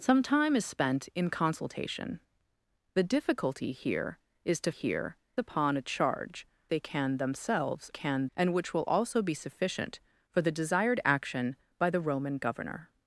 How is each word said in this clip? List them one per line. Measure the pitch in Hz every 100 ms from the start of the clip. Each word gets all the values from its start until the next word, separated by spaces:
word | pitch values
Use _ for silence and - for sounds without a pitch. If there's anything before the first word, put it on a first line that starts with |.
Some | - 262
time | 254 285 302
is | 269
spent | - - 135 135 -
in | 175 175
consultation. | - 160 160 151 - - - - 170 _ _ _ _ _ _ _
The | 190
difficulty | 185 277 320 285 135 - 120
here | 135 135 80 - - _ _
is | - 165
to | -
here | - 131 80 - - _ -
upon | 240 160 147 143
a |
charge | - - 143 - - - - _ _
they | 160
can | - 147 135 135
themselves | 131 135 - 208 135 - -
can, | - 147 135 135 -
and | 180
which | 175 175
will | 170
also | - 175 233 240
be | 190
sufficient | 151 - - 185 - - - _ _ _
for | 180
the | 165
desired | 160 160 180 226 247
action | - 143 - 131 123 - _ _
by | 175
the | 175
Roman | 156 139 139 139
governor. | 123 - 82 - 160 _